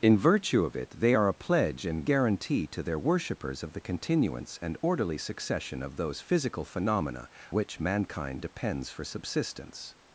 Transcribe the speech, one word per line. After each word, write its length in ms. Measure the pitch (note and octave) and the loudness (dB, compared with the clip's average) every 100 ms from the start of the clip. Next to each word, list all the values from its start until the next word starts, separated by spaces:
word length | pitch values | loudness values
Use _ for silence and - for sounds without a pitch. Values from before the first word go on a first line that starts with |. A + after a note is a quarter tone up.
In 160 | A2 G#2+ | 8 8
virtue 480 | C3+ G3+ - A2+ | 8 4 4 2
of 100 | D#2 | 2
it 200 | C2 B1 - | -2 -8 2
they 160 | A#2 | 4
are 140 | B2 G2+ | 6 4
a 60 | |
pledge 520 | - - E3+ F2 C2 | 2 0 2 2 0
and 180 | F2+ D#2+ | -4 -2
guarantee 640 | D2 C#3 A#2+ G2 - C3+ D#2 | 2 4 4 2 0 -2 0
to 140 | - | -4
their 160 | D#2 D#2 | -2 0
worshippers 640 | A#2 F3+ - - C#2 C#2 | 2 0 0 -6 -6 -6
of 120 | D#2 | -8
the 80 | - | -8
continuance 760 | - F2+ - E3 G2+ B1 C#2+ - | -6 -4 0 2 2 0 -8 -8
and 160 | E2 E2 | -6 -2
orderly 380 | E3 E3+ F#2 D#2 | -2 0 0 -2
succession 640 | - E2+ - F2+ - C2+ | -6 -8 -4 -4 -4 -8
of 120 | C#2 | -6
those 260 | C#2+ D#2+ C#2+ | -4 -4 -4
physical 440 | - F3 C3+ - | -2 0 0 -6
phenomena 640 | D2+ - G2+ G#2+ D2 B1 A#1+ - - | -6 -2 0 0 -2 -6 -12 -18 -4
which 260 | G2 G2+ - | -2 -2 -2
mankind 640 | E2 G2+ F#2+ - C#2 C2 | 0 0 0 -4 -6 -6
depends 480 | D#2+ - A#2 C#2+ C2 | -8 -6 -4 -4 -6
for 160 | - | -8
subsistence. 920 | - - - D#3+ B2 - - - - - - | -8 -8 -4 -4 -4 -8 -14 -16 -18 -20 -20